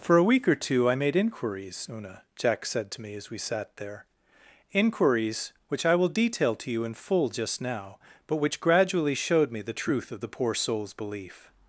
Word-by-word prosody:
"For 170 - +6
a 170 - +7
week 250 +7 +4
or - - +6
two 125 -2 +2
I 125 - +3
made 145 +4 0
inquiries, 105 - -2
Una," 105 -5 -13 0.2
Jack - - +1
said 105 -3 -3
to - - -8
me 105 -1 -11
as 100 - -12
we - - -9
sat - - -5
there, 105 0 -12 0.7
"inquiries 120 - +2 0.2
which 140 - -3
I 165 0 +6
will 180 +1 +4
detail 225 - +1
to 125 - -8
you 115 0 -2
in 115 - -7
full 185 - 0
just 115 -3 -3
now, 110 -7 -7 0.3
but 155 - -1
which 150 0 -1
gradually 170 -3 +4
showed 155 -2 +2
me 110 - -6
the 105 - -8
truth - - -2
of - - -11
the - - -6
poor - - -2
soul's 105 -3 -2
belief. 105 -4 -11
125 Hz, 205 wpm, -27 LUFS, 105-170 Hz, 0.7 s, a